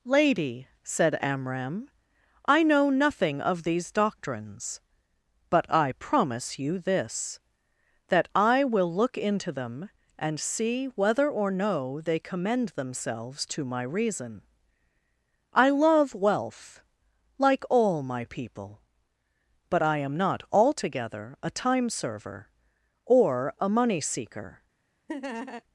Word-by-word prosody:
"Lady," 240 - +2 0.2
said 160 -4 +2
Amram, 135 - -4 0.6
"I 290 +4 +6
know 285 -2 +5
nothing 265 - +2
of 175 +2 -1
these 170 +1 -2
doctrines, 135 - -3 0.7
but - - +3
I 155 -4 +4
promise 185 - -1
you 150 +7 -3
this: 180 - -2 0.7
that - - +3
I 235 +7 +5
will 205 -10 +1
look 230 +9 0
into 200 -4 -2
them 135 - -9 0.3
and 155 -1 -4
see 235 - -2
whether 235 +4 +2
or 210 -7 -1
no 160 -8 -2
they 165 0 -1
commend 210 +8 -3
themselves 125 -2 -6
to 155 - -5
my 125 -1 -5
reason. 130 - -4 1.1
I 245 +2 +7
love 295 -1 +5
wealth, 205 -1 -2 0.6
like 270 -1 +3
all 210 - +3
my 125 -2 -6
people, 105 -5 -12 0.9
but 175 -2 +1
I 155 -1 +2
am 140 0 -4
not 185 -1 -1
altogether 140 - +1
a 165 - -3
time 255 +3 0
server, - - -7 0.5
or 145 - +4
a 195 - +1
money 220 -4 +2
seeker. - - -6
180 Hz, 115 wpm, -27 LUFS, -, 1.1 s, I